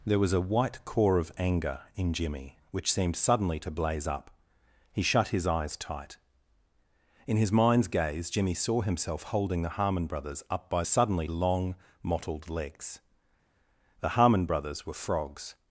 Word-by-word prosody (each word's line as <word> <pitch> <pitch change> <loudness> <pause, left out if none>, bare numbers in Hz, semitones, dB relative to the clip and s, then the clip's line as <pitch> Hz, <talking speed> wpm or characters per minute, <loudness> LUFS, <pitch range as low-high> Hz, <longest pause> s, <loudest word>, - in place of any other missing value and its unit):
There 105 -2 +3
was 95 -2 +3
a 90 - +4
white 110 +8 0
core 100 -5 +4
of 80 -3 -4
anger 90 -3 -1
in 90 -3 -1
Jimmy 75 -5 -5
which - - +1
seemed 90 -4 +1
suddenly 95 -10 +3
to - - -8
blaze 80 -1 -3
up. 70 -2 -5 0.6
He - - -2
shut - - +4
his - - -1
eyes 80 -2 -1
tight. - - -9 1.1
In 110 - +1
his 110 -3 +3
mind's 115 +2 +6
gaze 85 0 -1
Jimmy 95 -2 0
saw 115 +7 +1
himself 95 -6 -2
holding 95 -4 -1
the 85 - -2
Harmon 95 0 0
brothers 75 -2 -7
up - - -5
by 90 -1 +1
suddenly 95 -7 +3
long, 90 +2 0 0.3
mottled 80 +1 -4
legs. 80 -3 -7 1.0
The - - -1
Harmon 120 -5 +6
brothers 75 -4 -3
were - - -7
frogs. - - -4
90 Hz, 160 wpm, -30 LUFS, 80-100 Hz, 1.1 s, mind's